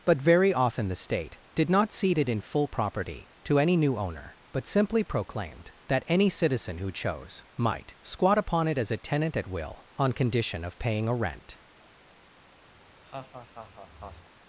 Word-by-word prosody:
But 170 -6 +4
very 175 +5 +6
often 125 - +1
the 90 - -4
state - - -3 0.2
did 160 +1 +1
not 205 +4 +4
cede 185 -5 +3
it 145 -4 +2
in 110 -3 -1
full 145 +8 -1
property - - -5
to 145 -1 +3
any 175 +5 +4
new 145 -6 +2
owner, 85 -9 -8
but 135 - -4
simply 210 +2 +3
proclaimed - - -7 0.2
that 130 -1 +2
any 190 +4 +4
citizen 130 - +1
who 95 +1 -5
chose 85 - -5
might" - - -3
squat 200 +3 +3
upon 170 -5 0
it 155 -4 0
as 115 - -1
a 110 - -1
tenant 155 +6 -2
at - - -2
will, 80 -6 -9
on 135 -2 +2
condition 115 - 0
of 90 0 -11
paying 110 -2 -2
a 120 - +1
rent. 100 - -5
135 Hz, 160 wpm, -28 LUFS, 110-170 Hz, 0.2 s, very